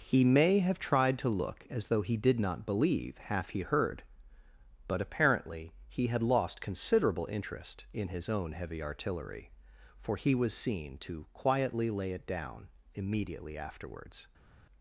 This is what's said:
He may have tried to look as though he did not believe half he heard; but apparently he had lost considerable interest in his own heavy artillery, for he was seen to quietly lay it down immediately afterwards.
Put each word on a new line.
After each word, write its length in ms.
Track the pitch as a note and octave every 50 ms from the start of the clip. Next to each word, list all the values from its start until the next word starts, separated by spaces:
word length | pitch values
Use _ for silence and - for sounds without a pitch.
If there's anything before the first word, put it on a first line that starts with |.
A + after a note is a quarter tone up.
| -
He 220 | - - C3 B2+
may 340 | B2+ B2+ C#3 D#3 F3+ G3 G3+
have 180 | F3+ F3+ G3
tried 400 | - - - D3 C3+ C3 C3 C3 B2+
to 100 | - B2+
look 360 | G#2+ F2+ C#2+ A1 - - - -
as 180 | - A#2 -
though 140 | - A#2 G#2+
he 160 | G2 F#2+ A#2
did 200 | G#2+ A2 B2+ B2+
not 280 | A#2 G#2 F#2+ E2+ - G#2+
believe 520 | - G2+ G#2 C3+ F#3 D3 E2 B1 B1+ -
half 340 | - - - G2+ F#2+ - -
he 120 | - G2
heard; 400 | E2+ - - D3+ B2 - - - - - - - - - - - - - - - - - - - -
but 120 | - F#2 F#2
apparently 720 | G2 - - - D#3+ C#3 B2 - - - E2 E2 D#2+ E2 - - -
he 200 | - - - B2
had 160 | A#2 A#2+ A2+ A2+
lost 380 | A#2 B2+ A#2 F2+ F2 - -
considerable 640 | - G#2 F#2 - - - A3+ A3 F3 A2+ E2+ F2 E2+
interest 600 | - G#2 G#2+ F#2+ - - - - - - - - - -
in 140 | A#2 G2+
his 200 | F2+ F2+ F2 F2+
own 260 | - A2 G2+ F2+ D#2+ D#2
heavy 280 | E2 F2+ D#2+ E2 D#2+
artillery, 720 | D2+ D2 D2 - - G#2+ F#2 E2 B1 G1+ G1+ A#1 - - - - - - - - - - -
for 180 | - - - G#2
he 180 | F2+ - C#3+ C3
was 220 | B2 B2 A2+ -
seen 420 | - - C3 A2 E2+ D2+ C#2 C2+ C#2
to 260 | - - E2+ D#2 D2+ -
quietly 600 | _ - - C3 C3+ C3+ C3+ - - A2+ A2+ A#2
lay 200 | G#2+ G2 F#2+ F#2+
it 140 | F#2 F2 -
down 440 | - F#2 E2 D2+ C2 A1 G#1+ - - - - _ - -
immediately 600 | G#2 F#2+ G2 G#2+ G#2+ G2 E2 D#2+ - D#2 D#2 D2+
afterwards. 720 | D2+ D2 - - - - C#2 G#1+ - - - - - - - _ - - - - - - - - -